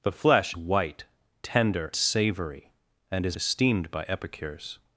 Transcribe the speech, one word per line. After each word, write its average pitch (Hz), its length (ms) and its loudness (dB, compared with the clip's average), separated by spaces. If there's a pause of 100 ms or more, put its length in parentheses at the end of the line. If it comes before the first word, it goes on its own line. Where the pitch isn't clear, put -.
The 101 80 2
flesh 113 460 4
white, 85 480 -2 (380)
tender, 95 540 2
savory, 95 760 -2 (380)
and 92 160 -2
is 87 120 -2
esteemed 98 560 0
by 80 160 -6
epicures. - 720 -8 (160)